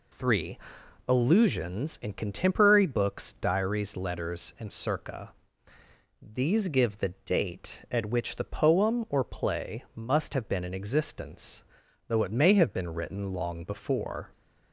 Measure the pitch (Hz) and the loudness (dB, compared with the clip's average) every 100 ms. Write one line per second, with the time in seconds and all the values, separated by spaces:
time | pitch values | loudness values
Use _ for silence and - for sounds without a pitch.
0 | _ - 127 104 82 110 - - - - | _ -4 0 2 0 -10 -16 -20 -20 -10
1 | - 127 120 196 226 101 85 92 147 - | 0 2 6 6 6 2 -4 -4 -4 -4
2 | 107 - 104 - 190 - 202 208 185 107 | -6 -4 -6 0 0 4 6 6 4 2
3 | 101 - - - 101 95 95 104 101 98 | 0 0 -6 -2 -2 0 0 0 -2 -2
4 | 92 87 85 85 - - 107 - - 95 | -4 -4 -4 -2 -4 -4 -6 -2 -2 -2
5 | - 104 104 _ _ _ _ - - _ | -6 -12 -14 _ _ _ _ -20 -20 _
6 | _ _ 110 107 139 220 196 135 117 - | _ _ -10 -4 0 2 2 4 2 0
7 | 95 - - 90 95 - - - - 120 | -4 -4 -2 0 0 -6 -10 -10 -2 -2
8 | 107 120 - - - - 156 175 214 240 | 0 -2 -2 -8 -6 2 4 4 2 0
9 | 226 139 123 - 110 82 78 107 - - | -2 -2 -2 -2 -2 -2 -4 -8 -10 -12
10 | 113 147 - 139 110 95 90 95 101 139 | 0 0 2 -2 -2 -2 -2 -4 -2 0
11 | - - 73 - - - _ _ _ _ | 0 -4 -8 -6 -6 -6 _ _ _ _
12 | _ 113 95 113 165 202 139 - 87 80 | _ 0 0 4 4 6 4 2 -4 -4
13 | 85 98 98 92 87 85 87 - - 127 | -4 -4 -4 -2 -4 -4 -8 -8 -4 -2
14 | - 78 - _ _ _ _ | -2 -8 -10 _ _ _ _